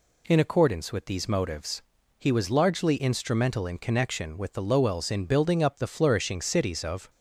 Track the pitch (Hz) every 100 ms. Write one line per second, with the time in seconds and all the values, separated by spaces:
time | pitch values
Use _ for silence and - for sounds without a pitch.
0 | _ _ - 165 151 185 151 85 - 95
1 | - 95 - 98 90 76 - - _ _
2 | _ _ 143 117 95 135 185 170 170 139
3 | 131 120 - 113 127 - 90 87 - 117
4 | 127 - 80 80 95 - 98 135 123 85
5 | - 101 90 135 156 170 147 _ 120 -
6 | 160 104 - 90 - 180 113 82 82 92
7 | - _